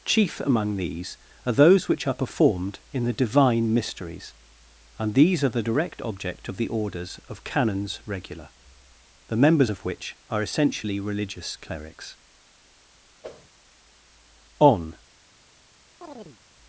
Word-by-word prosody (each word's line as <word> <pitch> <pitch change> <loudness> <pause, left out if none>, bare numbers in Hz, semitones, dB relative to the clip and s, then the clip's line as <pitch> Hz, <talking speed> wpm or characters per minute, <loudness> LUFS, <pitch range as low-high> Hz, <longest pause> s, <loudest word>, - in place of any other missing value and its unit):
Chief 215 -6 +2
among 110 -6 +1
these 90 -2 -6 0.3
are 125 - 0
those 165 - +7
which - - -1
are - - +1
performed 95 +2 0
in 130 -5 -3
the 120 0 0
divine 120 -3 +3
mysteries, 95 -7 -4 0.6
and 110 -1 -3
these 155 +2 +5
are 135 - +4
the 115 0 -2
direct 140 - -2
object 95 -5 -7
of 95 - -8
the 115 - -1
orders 105 -6 -5
of - - -13
canons 100 -2 -2
regular, 100 -4 -10 0.8
the 110 - -4
members 140 -2 +5
of 100 -3 -7
which - - -6
are 105 - -1
essentially 105 -4 -1
religious 105 0 -6
clerics. 80 0 -12 2.4
On 90 - +5
110 Hz, 120 wpm, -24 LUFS, 100-135 Hz, 2.4 s, those